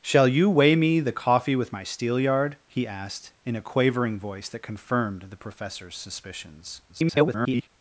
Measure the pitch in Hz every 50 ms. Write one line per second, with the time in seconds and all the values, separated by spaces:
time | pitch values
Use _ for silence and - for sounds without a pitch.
0 | - - - 143 135 127 127 147 180 208 190 143 143 143 156 165 160 160 165 165
1 | 147 123 113 - - 127 123 123 - 143 135 127 117 - - 98 92 - - -
2 | 120 117 120 127 131 135 135 135 143 147 143 _ _ _ - 131 123 110 101 95
3 | 98 101 - - - - _ _ _ 127 117 110 104 - - 131 127 131 123 123
4 | 120 113 110 101 101 104 98 98 98 - - 113 - - 110 101 - - 127 123
5 | 117 104 98 92 95 95 95 - - 110 95 - 107 95 - - 92 90 - -
6 | - 98 - - - 95 92 - - 82 76 78 85 - - - _ _ - -
7 | 160 165 - 151 151 151 113 104 117 131 127 120 - _ _ _